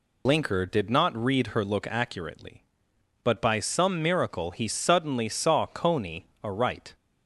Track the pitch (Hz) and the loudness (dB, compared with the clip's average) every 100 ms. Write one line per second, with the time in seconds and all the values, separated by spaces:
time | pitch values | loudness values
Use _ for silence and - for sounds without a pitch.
0 | _ _ 123 156 - 95 92 107 101 131 | _ _ 2 2 2 -2 0 0 2 2
1 | 170 113 120 135 110 117 101 101 - 113 | 2 0 0 2 0 -2 0 -2 -2 -4
2 | 120 - 78 - - - _ _ _ _ | -4 -6 -10 -12 -18 -20 _ _ _ _
3 | _ _ 120 113 117 110 - - 185 175 | _ _ 0 2 2 0 -2 0 2 2
4 | 156 180 123 - 85 - 110 - - 175 | 0 0 0 -2 -6 -4 -4 -2 2 2
5 | 151 127 110 - 165 147 101 - 170 160 | 2 -4 -4 -2 2 2 0 0 0 0
6 | 90 82 - _ 110 98 120 - - - | -4 -8 -14 _ -8 -2 -2 -2 -14 -20
7 | _ _ | _ _